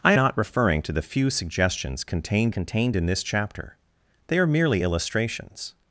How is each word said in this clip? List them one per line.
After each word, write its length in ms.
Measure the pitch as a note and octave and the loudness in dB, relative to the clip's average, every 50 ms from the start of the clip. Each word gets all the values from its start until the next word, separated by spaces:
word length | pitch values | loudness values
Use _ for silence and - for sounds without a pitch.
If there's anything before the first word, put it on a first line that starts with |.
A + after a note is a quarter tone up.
| - | 4
I 100 | E3+ | 4
not 240 | G3+ C3 C3 B2+ - | 4 6 4 4 2
referring 460 | - G#2+ - - B2 A#2+ G2 D#2 D2+ | 0 -2 0 0 2 2 4 2 2
to 100 | - - | 0 -2
the 80 | D#2 D#2+ | -2 -2
few 300 | - - - C3+ C3+ C3+ | -4 -2 -2 0 0 0
suggestions 760 | - - F#2+ D#2+ - - F#2 F#2 - - - C#2 C2 - - | 0 -2 -6 -4 0 0 0 0 0 -4 -6 -6 -6 -8 -6
contained 500 | - - E2+ - - G2+ G#2 A2+ A2+ | -4 -4 -4 -2 0 0 2 2 0
contained 460 | G2+ G#2 F2 - - A2 A#2 B2 A#2+ | -2 -4 -6 -2 -2 -2 0 0 0
in 120 | F#2 E2+ | 0 0
this 160 | F2 F#2 - - | 0 0 -2 -4
chapter. 540 | - - G#2 G#2 G#2 - - - - - _ _ _ _ _ _ _ _ _ _ | -4 -2 -2 -4 -4 -8 -12 -14 -14 -16 _ _ _ _ _ _ _ _ _ _
They 100 | - D#3+ | -2 0
are 80 | F3+ F#3 | 2 2
merely 380 | D#3+ D3 D#3+ E3 D#3 A2+ F2+ | 2 4 2 4 2 2 2
illustrations. 960 | F2+ F2 E2+ E2 - - - A2 A2+ A#2 - - - - - - - - _ _ _ _ | 2 2 0 0 -2 -2 -2 -2 -2 -2 -4 -10 -12 -16 -16 -16 -16 -16 _ _ _ _